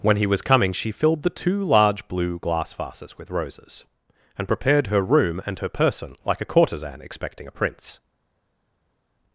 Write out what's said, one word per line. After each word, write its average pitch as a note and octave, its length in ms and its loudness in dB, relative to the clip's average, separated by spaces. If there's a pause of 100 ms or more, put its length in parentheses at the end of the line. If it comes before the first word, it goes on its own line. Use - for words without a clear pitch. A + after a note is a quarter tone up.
When G#2 160 4
he G#2 80 2
was G2 160 2
coming G#2+ 320 4
she - 180 -4
filled D#3 300 0
the - 80 0
two G3+ 340 -2
large G#2+ 440 4
blue F2 320 -2
glass E2 340 -2
vases - 460 -12
with D#2+ 100 -16
roses, - 560 -8 (500)
and G2+ 120 -4
prepared C3+ 400 2
her G2 160 2
room F#2+ 420 2
and F#2+ 140 -6
her F#2+ 100 -4
person A2 560 -2
like - 160 -2
a - 60 -4
courtesan D2 560 0
expecting - 460 -10
a - 40 -14
prince. - 480 -4 (1400)